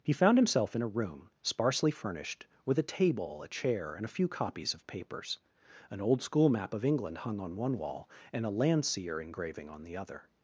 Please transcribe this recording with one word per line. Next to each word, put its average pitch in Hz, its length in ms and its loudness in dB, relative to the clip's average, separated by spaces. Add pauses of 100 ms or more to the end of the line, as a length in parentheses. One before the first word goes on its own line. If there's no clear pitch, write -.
He 147 100 2
found 208 240 8
himself 131 380 4
in 117 60 0
a 120 60 -2
room 98 420 -4 (140)
sparsely 135 480 2
furnished - 560 -8 (180)
with 131 140 4
a 156 40 0
table, 98 600 0
a - 40 -12
chair 95 460 -2
and 92 100 -6
a 110 60 -6
few 185 180 0
copies 90 460 -4
of - 140 -12
papers. - 500 -8 (540)
An 98 100 -6
old 123 200 4
school 156 280 4
map 107 240 2
of 107 100 -4
England 113 360 0
hung 107 200 -6
on 90 160 -6
one 123 220 -2
wall 73 320 -8 (220)
and 117 140 -4
a 107 40 -2
Landseer 101 680 2
engraving 80 480 -8
on 78 160 -12
the 85 120 -10
other. - 340 -10 (140)